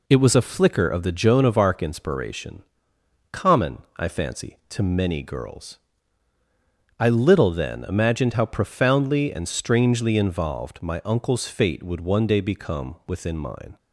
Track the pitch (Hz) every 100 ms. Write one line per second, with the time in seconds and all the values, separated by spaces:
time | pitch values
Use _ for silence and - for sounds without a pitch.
0 | _ 135 131 123 - - 185 - 85 87
1 | 90 87 110 127 131 107 98 90 80 -
2 | - 67 57 - - - _ _ _ _
3 | _ _ _ - 190 156 78 57 _ -
4 | 85 - 71 - - _ _ - 95 90
5 | 92 76 67 69 52 - - - _ _
6 | _ _ _ _ _ _ _ _ _ _
7 | 117 117 135 190 104 85 67 58 - 98
8 | 113 120 127 113 110 - 104 - 127 139
9 | 135 143 143 - 85 - - 117 123 120
10 | 113 110 101 87 80 64 65 - 85 82
11 | - 117 - 123 - - 104 73 87 85
12 | 85 104 110 104 98 95 - 76 65 -
13 | - 87 87 80 65 50 50 - _